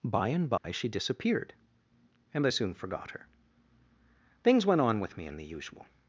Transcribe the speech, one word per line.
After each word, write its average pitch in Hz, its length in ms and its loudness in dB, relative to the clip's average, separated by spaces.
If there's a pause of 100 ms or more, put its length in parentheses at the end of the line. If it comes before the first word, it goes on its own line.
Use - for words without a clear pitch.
By 107 260 0
and 165 200 0
by 90 220 0
she - 160 -4
disappeared, - 640 -2 (800)
and 147 140 2
I 127 40 4
soon 104 220 0
forgot 92 380 -8
her. - 180 -16 (1120)
Things 240 220 6
went 185 160 6
on 113 200 4
with 95 180 -6
me 85 80 -8
in 73 100 -10
the 78 100 -12
usual 78 400 -12 (220)